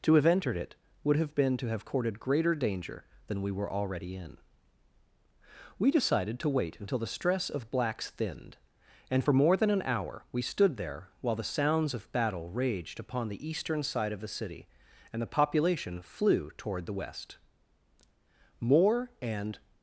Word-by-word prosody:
To 160 - +7
have 150 -1 +7
entered 175 - +4
it 85 - -7 0.3
would 150 0 +4
have 155 -1 -1
been 135 -3 +3
to 125 - -4
have 110 -2 -3
courted 115 -5 -2
greater 160 +7 +2
danger 100 - -3 0.2
than 100 -2 -3
we 100 0 -2
were 100 +1 -3
already 95 -2 -4
in. 90 -4 -11 1.4
We 250 +8 +5
decided 125 - +2
to 150 - +1
wait 130 - -1
until 100 +5 -2
the 115 -1 -4
stress 180 - 0
of 120 -6 -6
blacks 120 -4 -1
thinned, - - -6 0.5
and 130 0 +3
for 145 - +3
more 150 +8 +7
than 215 0 +3
an 195 -2 +2
hour 115 -7 -3
we 125 0 -2
stood 185 +1 +3
there 100 -2 -7
while 120 -3 0
the 115 - -5
sounds 150 +1 +1
of 110 - -9
battle 105 -9 -1
raged 115 -5 -2
upon 125 -3 -4
the 120 +10 -7
eastern 160 -1 -2
side 110 -7 -1
of 105 - -7
the 110 - -7
city - - -7 0.4
and 115 +1 -2
the - - -3
population 150 - +2
flew 80 - +1
toward 90 -4 -5
the - - -4
west. 95 -2 -8 1.2
More 205 - +5
and 105 -4 -4
125 Hz, 175 wpm, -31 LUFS, 105-150 Hz, 1.4 s, To